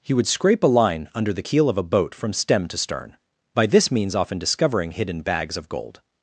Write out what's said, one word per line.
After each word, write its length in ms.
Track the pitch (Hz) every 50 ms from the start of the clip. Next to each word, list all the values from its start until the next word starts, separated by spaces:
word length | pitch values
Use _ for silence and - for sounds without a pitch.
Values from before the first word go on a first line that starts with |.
| _
He 100 | - 135
would 140 | 123 113
scrape 360 | - - - - 190 233 214 -
a 40 |
line 420 | 143 123 120 113 98 85 78 78 - _
under 180 | 117 110 104
the 120 | 95 -
keel 280 | 101 - - 147 156 135
of 80 | 101
a 60 | 95 90
boat 320 | 85 110 104 85 73 -
from 180 | - - 110 98
stem 340 | - - - 127 101 90 82
to 80 | -
stern, 400 | 82 - - 78 65 62 55 - _ _ _ _ _ _ _ _
by 140 | 117 110
this 240 | 107 135 208 - -
means 240 | 135 113 101 98 90
often 240 | 101 90 - 98 90
discovering 540 | 82 - - - 165 151 123 98 85 82 80
hidden 280 | 85 110 92 87 82
bags 360 | 80 95 87 82 82 80 -
of 120 | 87 78 _
gold. 320 | - 64 57 55 - - _ _ _ _